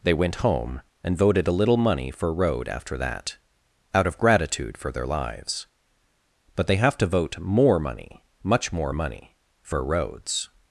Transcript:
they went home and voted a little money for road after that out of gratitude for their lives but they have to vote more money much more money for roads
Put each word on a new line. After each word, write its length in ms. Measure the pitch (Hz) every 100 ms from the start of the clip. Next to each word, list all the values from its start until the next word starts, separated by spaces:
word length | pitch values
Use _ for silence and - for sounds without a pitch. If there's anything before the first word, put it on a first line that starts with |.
they 100 | 87
went 220 | 80 87
home 460 | - 117 69 58 62 - _
and 140 | 92 87
voted 300 | 101 95 87
a 40 |
little 260 | 90 107 120
money 340 | 117 73 64
for 220 | - 85
road 340 | 80 87 62 -
after 300 | 62 - 65
that 400 | 64 52 - - _ _ _ _ _
out 140 | 95 95
of 100 | -
gratitude 600 | 113 104 73 - 58 -
for 140 | 65
their 160 | 62 64
lives 600 | 76 60 53 - - - _ _ _ _ _ _ _ _
but 120 | - 90
they 100 | 98
have 200 | 127 -
to 80 | 95
vote 320 | 92 80 -
more 400 | 90 104 139 87
money 440 | 73 57 50 - _ _
much 300 | 92 123 -
more 200 | 87 71
money 460 | 73 78 52 - _ _ _
for 200 | - 73
roads 640 | 65 85 69 - - - - _ _